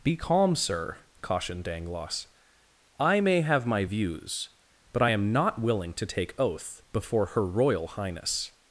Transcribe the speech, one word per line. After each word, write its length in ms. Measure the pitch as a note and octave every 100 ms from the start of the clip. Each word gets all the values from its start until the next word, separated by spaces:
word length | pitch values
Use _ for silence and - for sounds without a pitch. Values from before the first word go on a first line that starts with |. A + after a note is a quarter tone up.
"Be 140 | F3+ E3
calm, 380 | - F3 G3
sir," 420 | D#3+ - E2+ E2 - - _
cautioned 440 | - F2+ - F2+
Dangloss. 640 | F2 E2 E2+ E2+ D#2+ - - _ _ _ _ _ _ -
"I 220 | D3+ G3+
may 200 | G3 F3+
have 260 | D#3 C#3+ A#2+
my 180 | G#2+
views, 680 | F#2 G#2 G2 D#2 - - - _ _ _ _
but 80 | B2
I 80 | A#2+
am 240 | G#2+ G2+
not 280 | B2 F#3+ -
willing 360 | A2+ G#2+ E2+
to 100 | E2
take 340 | G#2 - F2+ -
oath 440 | B2 D#2+ - - _
before 320 | A2+ - A2+ G2
Her 180 | - F#2+
Royal 400 | G2 C#3 F#2 E2
Highness. 680 | - G2 E2+ - - - _ _